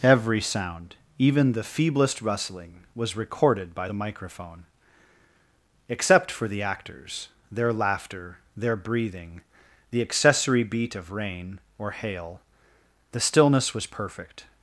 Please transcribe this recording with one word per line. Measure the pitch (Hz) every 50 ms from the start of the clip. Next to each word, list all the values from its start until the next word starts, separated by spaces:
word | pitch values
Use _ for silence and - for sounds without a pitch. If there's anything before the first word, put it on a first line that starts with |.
| -
Every | 127 135 120 110 113 113 107
sound, | - - - 107 95 87 85 82 85 90 - _ _ _ _ -
even | 131 143 139 147 139 131
the | 113 113
feeblest | 104 - - - 160 165 139 139 139 127 - - 113
rustling, | 110 101 98 - - 95 90 85 85 87 87 - _ _
was | 117 117 104 -
recorded | 107 110 - - - 156 143 113 98 92 85 85
by | 92
the | 90 98 101
microphone. | 101 104 107 104 - 95 87 - - 92 85 82 87 85 _ _ _ _ _ _ _ _ _ _ _ _ _ _ _ _ _ _ _ _ _ _ _ _ -
Except | 117 - - - 185 180 - -
for | - - 117 107
the | 101 101
actors, | 101 98 95 - - - - - - - - - - - _ _ _ _
their | 101 117 117 117
laughter, | 113 110 107 98 98 92 - - - 92 87 90 87 - _ _ _ 107
their | 110 120 113
breathing, | 98 87 110 117 120 113 107 92 90 85 85 82 87 _ _ _ _ _ _ _ _ _ _
the | - 120
accessory | 117 - - - - 147 139 - - 139 127 120 117
beat | 101 107 117 117 117 -
of | 101 85 82
rain, | 98 104 104 101 90 90 87 92 101 95 _ _ _ -
or | 107 104
hail, | - - - 110 95 90 85 85 90 - _ _ _ _ _ _ _ _ _ _ _ _ _ _
the | - 120
stillness | - - - 156 151 143 143 135 - -
was | - 110 -
perfect. | - - - 104 92 - - 87 - - - - _ _ _